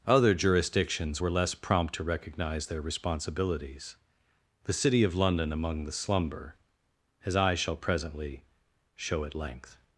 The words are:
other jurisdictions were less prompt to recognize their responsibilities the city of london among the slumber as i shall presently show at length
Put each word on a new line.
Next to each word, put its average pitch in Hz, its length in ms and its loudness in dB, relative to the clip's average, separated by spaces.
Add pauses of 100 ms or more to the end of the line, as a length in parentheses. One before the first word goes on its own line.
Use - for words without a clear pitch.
other 120 260 6
jurisdictions 87 880 2
were 87 120 0
less 90 240 0
prompt 87 400 0
to - 80 -8
recognize 80 640 -4
their 80 140 -6
responsibilities 80 1160 -4 (680)
the - 80 -2
city 123 300 4
of 90 120 2
london 90 360 2
among 78 340 -2
the 73 60 -6
slumber 82 680 -2 (680)
as 92 100 -2
i 95 200 4
shall 87 200 -2
presently 76 680 -4 (500)
show 78 300 -4
at 73 100 -12
length 71 440 -10 (180)